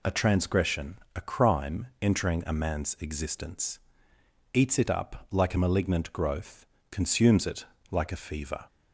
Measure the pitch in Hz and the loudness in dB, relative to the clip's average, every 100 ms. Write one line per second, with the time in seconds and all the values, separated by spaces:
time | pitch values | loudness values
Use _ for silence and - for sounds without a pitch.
0 | 98 - 113 98 - 98 82 - 71 90 | -2 2 2 2 2 2 2 -2 -8 -12
1 | - - - - 120 78 69 82 120 _ | -14 -12 -10 2 4 4 -2 -6 -8 _
2 | 101 95 95 82 78 78 78 76 73 - | 0 2 0 -2 -2 -2 -2 -4 -6 -8
3 | 78 76 78 - 76 - - - _ _ | -8 -6 -6 -6 -10 -8 -10 -10 _ _
4 | _ _ _ _ _ 127 131 - 117 87 | _ _ _ _ _ 0 2 2 0 -2
5 | 87 - - 95 90 90 90 95 90 87 | -4 -12 -4 0 2 2 2 2 2 -2
6 | 80 - 78 71 - - _ _ _ - | -2 -4 -2 -2 -8 -20 _ _ _ -4
7 | 87 - 117 101 85 - - _ _ 90 | -2 4 6 6 4 -6 -14 _ _ -4
8 | 80 90 - 78 73 - - _ _ | -4 -8 -8 -10 -8 -10 -12 _ _